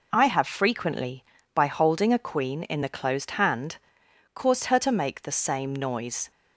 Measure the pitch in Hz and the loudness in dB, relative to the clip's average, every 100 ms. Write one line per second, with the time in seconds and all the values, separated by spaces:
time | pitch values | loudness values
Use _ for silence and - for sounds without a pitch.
0 | _ 220 269 175 131 - 202 240 170 139 | _ 2 4 4 0 0 0 2 -4 -4
1 | 127 127 _ _ _ - 143 - 160 165 | -6 -8 _ _ _ 0 0 4 4 4
2 | 214 240 - 151 131 143 - 151 139 - | 2 2 0 -4 -2 -4 -4 -4 -4 -2
3 | 131 135 - - 196 120 151 - _ _ | -2 -2 -4 0 0 0 -8 -12 _ _
4 | _ _ _ - 254 254 - 254 269 220 | _ _ _ -2 0 0 2 2 4 0
5 | 139 - - - - 135 135 135 135 120 | 0 -6 -6 -4 -2 -2 -4 -4 -4 -4
6 | 120 - - _ _ | -6 -8 -10 _ _